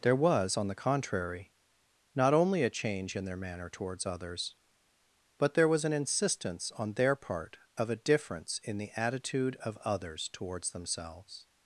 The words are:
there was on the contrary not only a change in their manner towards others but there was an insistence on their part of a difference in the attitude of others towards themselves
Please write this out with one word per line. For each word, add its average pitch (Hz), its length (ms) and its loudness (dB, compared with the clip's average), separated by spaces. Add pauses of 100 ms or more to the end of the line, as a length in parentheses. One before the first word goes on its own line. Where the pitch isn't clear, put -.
there 123 140 6
was 131 420 2
on 104 100 0
the 98 80 -4
contrary 95 760 -2 (600)
not 135 180 6
only 175 300 6
a 113 60 4
change 98 460 -2
in 95 100 -2
their 92 120 -6
manner 90 320 -6
towards 92 360 -6
others 90 500 -6 (840)
but 143 160 2
there 165 140 6
was 156 180 2
an 156 80 2
insistence 143 800 -2
on 107 220 -4
their 131 220 4
part - 420 -8 (200)
of 113 120 0
a 117 60 0
difference 107 680 0
in 107 140 -4
the 104 180 -6
attitude 127 640 -2
of 107 200 -6
others 90 500 -4
towards 90 440 -6
themselves 87 760 -10 (180)